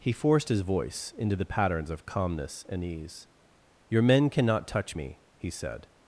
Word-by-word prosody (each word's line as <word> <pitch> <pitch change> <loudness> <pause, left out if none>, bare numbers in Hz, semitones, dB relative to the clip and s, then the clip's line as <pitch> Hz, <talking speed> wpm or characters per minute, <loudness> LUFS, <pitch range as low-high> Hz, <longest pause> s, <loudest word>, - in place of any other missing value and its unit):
He 125 - +1
forced 150 +5 +3
his 110 -5 +2
voice 95 0 -3
into 105 -3 0
the 100 0 -3
patterns 85 -7 0
of 80 +3 -10
calmness 85 -8 -4
and 90 -2 -5
ease. 85 -1 -10 0.6
"Your 115 0 +3
men 135 +4 +7
cannot 115 -6 +2
touch - - -3
me," 65 - -10
he - - -7
said. - - -8
100 Hz, 180 wpm, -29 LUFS, 85-120 Hz, 0.6 s, men